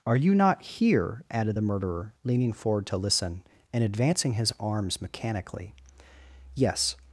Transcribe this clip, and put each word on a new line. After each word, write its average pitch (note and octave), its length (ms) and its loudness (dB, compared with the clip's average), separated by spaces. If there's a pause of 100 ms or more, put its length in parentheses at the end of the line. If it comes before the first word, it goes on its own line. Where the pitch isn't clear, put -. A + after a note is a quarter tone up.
"Are A#2 100 2
you D#3 180 4
not G3 300 4
here?" B2+ 640 0
added A2 280 0
the G#2+ 60 0
murderer, G2 520 -2 (100)
leaning B2 300 0
forward G#2+ 340 -2
to G2 100 -2
listen, F#2+ 460 -2 (300)
and A#2 100 2
advancing A#2+ 520 0
his G#2+ 240 0
arms G#2+ 420 -2
mechanically. F#2+ 760 -8 (800)
"Yes - 400 0 (180)